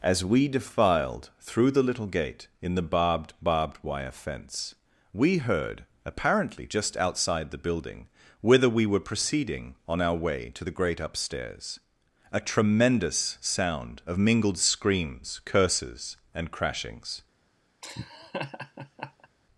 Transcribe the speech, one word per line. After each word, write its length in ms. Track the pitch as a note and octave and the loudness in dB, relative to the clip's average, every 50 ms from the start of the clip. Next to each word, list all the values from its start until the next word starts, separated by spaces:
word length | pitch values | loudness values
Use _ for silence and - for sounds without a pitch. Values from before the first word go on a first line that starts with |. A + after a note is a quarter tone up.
| - | 2
As 220 | F2+ F#2 F2 F2+ | 2 2 2 2
we 220 | F#2 A2+ C3 C#3+ | 4 4 4 4
defiled 800 | D3 C3 C3 - - - - A2 F#2+ F2 D#2 C#2 B1+ A#1 A1+ - - _ _ | 4 0 -4 -4 -2 2 4 4 6 6 4 2 -2 -6 -10 -12 -18 _ _
through 300 | - - - A2 A#2+ C3+ | -18 -4 2 4 4 6
the 140 | C3+ C#3 B2+ | 6 4 2
little 240 | B2 B2 B2 A2 | 2 0 -4 -6
gate 400 | G2 F2+ F2 D2+ B1+ A1+ - - _ _ _ | -4 -2 -2 -2 -2 -6 -14 -20 _ _ _
in 140 | - F2 F2+ | -4 -2 -2
the 80 | F#2 | -2
barbed 520 | E2+ D2+ - E2+ E2+ F2 E2 D#2 D2+ - - _ | -2 0 2 2 2 2 2 0 -4 -10 -18 _
barbed 380 | - F2 E2 D#2 D#2+ D2 - - - | 0 2 2 2 0 -2 -6 -10 -8
wire 280 | D2+ C#2+ C#2 C2+ C2 | -6 -6 -6 -6 -10
fence 640 | - - - - C#2+ A1+ G#1 - - - - - - _ _ _ _ _ _ _ | -12 -10 -10 -10 -10 -10 -12 -12 -10 -10 -10 -10 -12 _ _ _ _ _ _ _
we 260 | - F#2 C3 F3 F#3+ | -2 0 2 2 2
heard, 460 | F3 B2 A#2+ G2 D#2 C2 A1 G#1+ G1+ - _ _ _ _ | 0 0 0 0 0 0 -4 -8 -12 -16 _ _ _ _
apparently 600 | - - - - D3 F#3 G#3+ F3 - - - B1+ | -12 -10 -2 0 2 2 2 0 -4 -6 -12 -12
just 300 | B1 - G#2+ G2+ - - | -4 -4 -2 -2 -2 -2
outside 560 | - F#2 F2+ - - - - E2+ D#2+ D#2 C#2 | -2 -2 -2 0 -2 -2 0 0 -2 -4 -6
the 60 | - | -10
building 500 | C#2+ - F2 E2+ E2+ C#2 A#1+ G1+ G#1+ B1+ _ _ _ - - _ _ | -6 -2 -2 -2 -2 -4 -8 -12 -14 -18 _ _ _ -20 -20 _ _
whither 300 | - A2 B2 C3 B2+ B2 | 6 6 8 8 8 6
we 160 | A2 A#2 A2 | 4 4 2
were 160 | G#2 G2+ F#2+ | 4 2 0
proceeding 760 | - - A2+ - - - - D3+ C#3+ G#2+ D2 B1+ A#1+ B1 B1+ _ _ - | 0 -2 -4 -2 -2 0 0 -2 -2 -2 -6 -6 -8 -14 -16 _ _ -4
on 100 | E2+ F2 | 0 0
our 160 | F2 E2+ E2+ | 2 2 0
way 360 | E2 E2 E2 C#2+ C2 A#1+ A#1 - | 0 0 -2 -2 -2 -6 -10 -10
to 100 | - | -8
The 80 | D#2+ F#2 | -8 -8
Great 300 | E2 - F#2 F2 E2+ D#2+ | -2 0 0 0 0 -2
Upstairs, 800 | D#2 D2+ - - - - - B1+ A#1+ A1+ G1+ - - - - - _ _ _ _ _ _ _ _ _ _ | -6 -6 -6 -6 -6 -4 -6 -6 -6 -8 -12 -12 -12 -12 -12 -14 _ _ _ _ _ _ _ _ _ _
a 80 | - G#2 | -4 -4
tremendous 1000 | - - - B2 G#2+ G#2+ G#2+ G#2+ A#2+ B2+ B2+ A2+ F2+ D2+ - - - - - - | -2 0 2 4 4 6 6 6 6 6 4 4 2 0 -2 -2 -4 -4 -6 -6
sound 640 | - - - - F#2+ F2 D#2+ C2+ A#1+ A#1 A#1 - _ | -6 -4 -2 0 0 -2 -2 -4 -6 -10 -14 -12 _
of 140 | E2 F2 | -4 0
mingled 400 | F#2 G2+ A2+ A#2 A2+ G#2+ G2+ F#2 | 2 4 4 4 4 4 2 0
screams, 800 | F2 - - - - - G#2 G2 F#2 E2 C#2+ B1+ B1+ - - - - _ | 2 0 0 0 2 2 2 2 2 0 -4 -8 -12 -12 -14 -14 -12 _
curses 720 | - - G2+ F#2+ F2 - - - B1 A#1+ - - - - _ _ _ _ | 2 4 4 4 4 2 -2 -4 -8 -12 -12 -12 -12 -14 _ _ _ _
and 180 | E2+ E2+ D#2 | -8 -8 -6
crashings. 680 | - - F2+ D2+ C#2 - - A#1 A1 A#1 - - - - _ _ _ _ _ _ _ _ _ _ _ _ - - - - - - - - - - - F#3 D#3 C#3 - - C#3 - _ - C#3 - _ - - C#3 _ _ - _ _ _ _ _ _ | -4 -4 -4 -4 -4 -6 -8 -10 -12 -14 -14 -14 -14 -14 _ _ _ _ _ _ _ _ _ _ _ _ -18 -14 -12 -12 -14 -14 -16 -20 -20 -10 -8 -8 -8 -8 -10 -14 -16 -16 _ -18 -18 -18 _ -16 -16 -16 _ _ -20 _ _ _ _ _ _